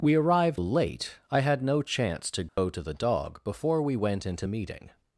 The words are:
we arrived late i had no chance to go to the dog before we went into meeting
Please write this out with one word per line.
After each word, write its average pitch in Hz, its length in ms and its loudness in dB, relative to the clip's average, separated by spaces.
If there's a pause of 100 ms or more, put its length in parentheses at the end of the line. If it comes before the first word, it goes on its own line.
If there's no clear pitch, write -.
we 147 140 4
arrived 170 460 4
late 107 600 -2 (140)
i 139 100 4
had 139 200 2
no 139 220 2
chance 95 480 -2
to 92 140 -4
go 92 240 0
to 87 120 -6
the 76 120 -6
dog 80 500 -2
before 156 400 -2
we 139 140 0
went 101 280 0
into 95 220 -4
meeting 101 460 -6 (260)